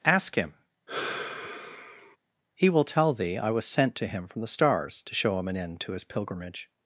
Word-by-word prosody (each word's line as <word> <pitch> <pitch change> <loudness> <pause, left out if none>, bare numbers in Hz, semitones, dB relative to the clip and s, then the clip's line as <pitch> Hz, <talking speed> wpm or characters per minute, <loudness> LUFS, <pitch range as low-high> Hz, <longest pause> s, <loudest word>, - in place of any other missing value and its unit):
"Ask - - +5
him. - - -1 2.0
He 185 - +5
will 155 -5 +5
tell 155 0 +3
thee 90 -6 -3
I 110 - -1
was 115 0 0
sent 135 -3 +4
to - - -3
him 95 -4 -8
from 110 - -9
the 115 - -6
Stars 110 - +3
to - - -8
show 95 - +2
him 95 - -5
an 95 - -4
end 85 -2 -7
to - - -5
his 90 - -5
pilgrimage." 90 -4 -8
100 Hz, 190 wpm, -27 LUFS, 90-125 Hz, 2.0 s, Ask